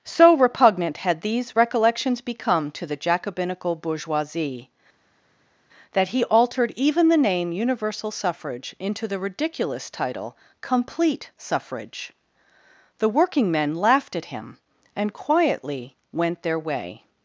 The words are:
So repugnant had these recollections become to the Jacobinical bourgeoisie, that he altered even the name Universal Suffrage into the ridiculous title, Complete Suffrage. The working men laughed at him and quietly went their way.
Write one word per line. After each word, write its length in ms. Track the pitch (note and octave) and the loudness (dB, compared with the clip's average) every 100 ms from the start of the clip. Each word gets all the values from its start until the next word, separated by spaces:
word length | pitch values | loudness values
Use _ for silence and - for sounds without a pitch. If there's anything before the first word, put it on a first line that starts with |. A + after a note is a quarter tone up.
So 320 | - - E4+ | -8 6 8
repugnant 600 | D#4 B3+ - B3+ F#3 E3+ - | 8 4 6 6 6 -4 -2
had 240 | F#3+ D#3+ | -2 -2
these 340 | G#3+ A#3 A#3+ | -2 -2 0
recollections 640 | A3+ A#3 A#3+ A3+ A#3 C4 A#3+ | 0 2 4 2 2 -2 -2
become 500 | - A#3 - E3+ D3 | -4 -6 0 0 0
to 140 | - | -8
the 120 | D3+ C#3+ | -8 -4
Jacobinical 800 | E3+ F3 - F#3 F3+ F3+ F3 E3 | 0 0 -2 -4 -4 -2 -4 -4
bourgeoisie, 920 | D#3+ D#3 D#3+ D3+ D3 E3+ D3 B2+ B2 _ _ _ _ _ _ _ _ _ _ - _ | -4 -6 -2 -4 -2 -4 -4 -6 -14 _ _ _ _ _ _ _ _ _ _ -20 _
that 160 | G3 F#3 | -2 0
he 160 | B3 | 0
altered 480 | - A3 A#3+ B3+ A#3 A3 | 2 4 4 0 -2 0
even 320 | C#4 D4+ D#4+ | 0 4 4
the 80 | E4 | 4
name 360 | A#3+ F3+ F3 | 4 2 -2
Universal 600 | E3+ A#3+ A#3+ G#3+ G#3 G#3+ | -2 -2 -2 -4 -4 -8
Suffrage 600 | - F#3 D#3+ D3+ B2 - - | -4 -4 -4 -8 -8 -10 -8
into 280 | G3 G3+ G#3+ | -6 -4 -6
the 120 | F#3+ | -4
ridiculous 720 | G3 F#3+ D#4+ - E3+ C3 - | -6 -4 -6 -2 -4 -4 -8
title, 460 | - C3+ A#2 A2 _ _ _ | -6 -4 -4 -10 _ _ _
Complete 680 | - B3+ B3 - E4 B3+ - _ | -2 -2 -2 0 0 0 -10 _
Suffrage. 760 | - D3 - A#2+ A2+ - - _ _ _ _ _ _ _ _ _ | -4 -4 -4 -10 -10 -12 -14 _ _ _ _ _ _ _ _ _
The 100 | A3 | 0
working 420 | A3+ F4 D4+ G3+ | 2 2 2 2
men 260 | D#3 D3 D#3+ | 2 0 0
laughed 400 | G#3 C4+ - F3+ | 2 2 0 -10
at 100 | - | -8
him 320 | A#2+ A2+ A#2+ _ _ _ - | -10 -12 -18 _ _ _ -4
and 160 | G#3 | -4
quietly 840 | - - D#4+ D#4 - C#3+ C#3 B2 _ _ | -4 0 2 4 0 -4 -8 -8 _ _
went 300 | D#3 E3+ F3 | -2 -2 -2
their 160 | E3+ D#3+ | -2 -2
way. 460 | D#3 C3+ F2+ A2 _ _ | -2 -4 -6 -12 _ _